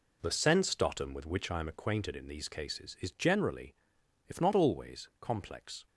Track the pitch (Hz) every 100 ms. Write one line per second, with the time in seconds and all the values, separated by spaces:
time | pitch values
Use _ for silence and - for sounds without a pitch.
0 | _ _ 82 - 147 180 - - 78 -
1 | 69 69 73 92 - 85 78 - - 107
2 | 78 69 67 73 - - 71 - 90 -
3 | 92 - 165 208 131 65 67 _ _ _
4 | _ _ _ - 175 202 151 73 62 64
5 | - _ - 110 - 64 - - -